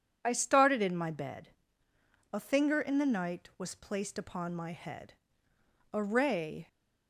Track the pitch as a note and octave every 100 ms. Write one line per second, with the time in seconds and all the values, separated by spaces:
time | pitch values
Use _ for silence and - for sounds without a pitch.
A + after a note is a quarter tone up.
0 | _ _ A#3 A#3+ - C#4 C4+ C4 G3 F3
1 | E3 D3+ C3+ - - _ _ _ _ _
2 | _ _ _ G#3 - C#4 D4 D4+ C4 C#4
3 | C#4+ G#3 F3 F3 - _ F3+ - - G3
4 | G#3 - - F#3 F3 E3+ E3 F3 E3 B2
5 | - _ _ _ _ _ _ _ _ G#3
6 | G3+ A#3 C#4+ F#3 D#3 D3+ E3 _ _ _